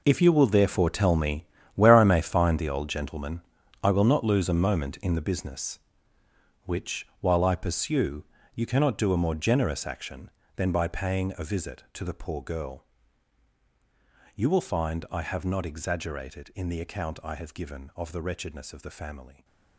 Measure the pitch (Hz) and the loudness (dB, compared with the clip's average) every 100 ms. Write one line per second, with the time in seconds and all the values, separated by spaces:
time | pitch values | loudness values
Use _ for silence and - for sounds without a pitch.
0 | - 135 175 156 127 101 98 - 85 - | 2 6 6 6 6 6 4 4 0 4
1 | 98 82 76 76 - _ _ - 110 117 | 4 4 2 -2 -8 _ _ 6 10 10
2 | 104 87 - 90 85 80 78 69 76 78 | 8 4 2 2 4 2 -2 -4 -6 -6
3 | 71 78 71 85 _ _ _ _ 101 95 | -6 -8 -8 -10 _ _ _ _ 0 4
4 | 110 143 113 101 90 85 95 90 69 - | 4 2 2 2 2 2 2 0 -2 -4
5 | 90 82 76 90 - 67 - - _ _ | -2 -2 -2 -6 -6 -10 -12 -12 _ _
6 | _ _ _ _ _ _ 90 87 - - | _ _ _ _ _ _ -6 -4 -4 -10
7 | - _ 92 87 92 90 87 - - 151 | -12 _ 2 4 2 0 -2 -4 -2 0
8 | 82 76 - _ _ - 113 131 147 107 | 0 -4 -14 _ _ -8 -2 0 0 0
9 | 101 87 85 78 110 131 98 71 76 64 | 0 2 0 0 0 0 0 -4 -8 -10
10 | - 65 85 _ _ - 92 85 87 - | -14 -16 -18 _ _ -2 0 0 -2 -2
11 | 92 95 95 - 78 98 73 64 _ - | -2 -2 -4 -6 -6 -6 -6 -14 _ -10
12 | 90 82 - 76 69 82 69 67 _ _ | -10 -8 -8 -8 -6 -8 -8 -12 _ _
13 | _ _ _ _ _ _ _ _ _ _ | _ _ _ _ _ _ _ _ _ _
14 | _ _ _ - 131 180 - 87 80 82 | _ _ _ -4 0 0 0 -2 -2 -4
15 | - 87 82 92 92 95 85 73 90 87 | -6 -6 -4 -4 -2 -4 -6 -8 -6 -6
16 | 82 71 65 76 71 - 87 85 85 104 | -6 -8 -10 -14 -16 -8 -6 -6 -8 -6
17 | 82 78 80 78 80 - 78 69 69 - | -8 -8 -10 -10 -12 -10 -10 -12 -14 -10
18 | 82 87 87 85 82 71 67 71 76 - | -8 -6 -6 -8 -10 -12 -16 -16 -16 -14
19 | 76 71 65 69 _ _ _ | -12 -12 -18 -20 _ _ _